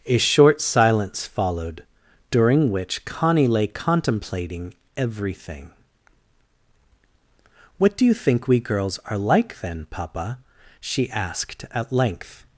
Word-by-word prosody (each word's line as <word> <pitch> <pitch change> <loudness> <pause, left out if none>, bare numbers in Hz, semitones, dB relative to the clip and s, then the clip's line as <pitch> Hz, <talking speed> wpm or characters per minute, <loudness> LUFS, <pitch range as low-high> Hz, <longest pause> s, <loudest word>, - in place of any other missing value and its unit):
A 125 - +2
short 150 +5 +6
silence 115 -8 +2
followed, 85 -3 -5 0.5
during 125 +3 +4
which 95 -2 -4
Connie 160 -4 +2
lay 110 -3 +1
contemplating 95 - -3 0.2
everything. 100 - -6 2.1
"What 200 +1 +3
do 255 - +4
you 240 - +6
think 130 - 0
we 125 -1 +5
girls 100 -6 -3
are 105 - -5
like, 105 - +1
then, 85 -3 -8
papa?" 85 +7 -8 0.4
she - - -3
asked - - -5
at 120 0 -5
length. 125 -8 -3
115 Hz, 115 wpm, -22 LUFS, 95-135 Hz, 2.1 s, short